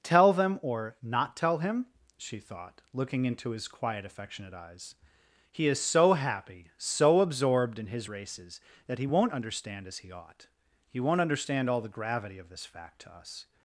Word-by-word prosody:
"Tell 180 Hz, +4 st, +8 dB
them 190 Hz, +1 st, +1 dB
or 115 Hz, -5 st, -5 dB
not 120 Hz, 0 st, -2 dB
tell 165 Hz, 0 st, +1 dB
him?" 220 Hz, +8 st, -3 dB, 0.3 s
she -, -, -11 dB
thought, -, -, -16 dB
looking 130 Hz, 0 st, -2 dB
into 120 Hz, -1 st, -4 dB
his 110 Hz, -1 st, -7 dB
quiet, 110 Hz, -4 st, -6 dB
affectionate 100 Hz, 0 st, -14 dB
eyes. 85 Hz, 0 st, -15 dB, 0.6 s
"He 155 Hz, -, -1 dB
is 140 Hz, 0 st, +1 dB
so 170 Hz, +3 st, +6 dB
happy, 100 Hz, -, -5 dB
so 155 Hz, +5 st, +5 dB
absorbed 125 Hz, -, +1 dB
in 110 Hz, -, -9 dB
his 110 Hz, +1 st, -8 dB
races 100 Hz, -4 st, -12 dB, 0.3 s
that 125 Hz, 0 st, -6 dB
he 135 Hz, -, -3 dB
won't 185 Hz, -, +2 dB
understand 105 Hz, -5 st, -7 dB
as 95 Hz, -, -10 dB
he 95 Hz, -, -20 dB
ought, 90 Hz, -2 st, -19 dB, 0.4 s
he 125 Hz, -, -8 dB
won't 160 Hz, +7 st, +2 dB
understand 140 Hz, -5 st, -1 dB
all 120 Hz, -1 st, 0 dB
the 110 Hz, -, -11 dB
gravity 110 Hz, -2 st, -6 dB
of 90 Hz, -3 st, -19 dB
this 90 Hz, -, -12 dB
fact 85 Hz, -1 st, -18 dB
to -, -, -20 dB
us." -, -, -14 dB
120 Hz, 180 wpm, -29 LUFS, 100-150 Hz, 0.6 s, Tell